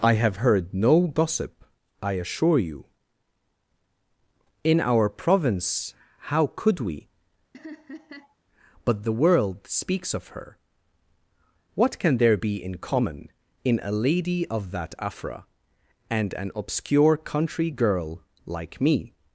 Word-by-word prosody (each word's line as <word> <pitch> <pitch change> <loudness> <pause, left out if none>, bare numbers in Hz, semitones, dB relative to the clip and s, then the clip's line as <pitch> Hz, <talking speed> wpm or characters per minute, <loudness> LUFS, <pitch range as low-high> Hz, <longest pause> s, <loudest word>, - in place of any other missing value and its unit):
"I 115 0 +6
have 110 -3 +1
heard 100 -6 +2
no 125 - +5
gossip, 160 0 -2 0.4
I 100 0 -2
assure 145 - +1
you. 80 - -4 1.8
In 160 +1 +5
our 115 -7 +3
province 125 - 0 0.4
how 155 0 +3
could 215 +5 0
we? 90 - -6 1.8
But 110 -4 +1
the 110 - -1
world 110 - +2
speaks 185 0 -2
of - - -7
her. - - -13 1.2
What 255 - +2
can 150 -9 +2
there 115 -3 +5
be 100 -1 -3
in 90 -1 -8
common 105 - -2 0.4
in 120 -3 +2
a 100 - -4
lady 170 +10 0
of 105 -5 -5
that 90 -4 -7
afra - - -8 0.6
and 110 -4 -1
an 95 +1 -6
obscure 145 +9 +3
country 160 +2 -2
girl 100 - -1 0.2
like 85 0 -9
me?" - - +1
115 Hz, 120 wpm, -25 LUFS, 95-155 Hz, 1.8 s, I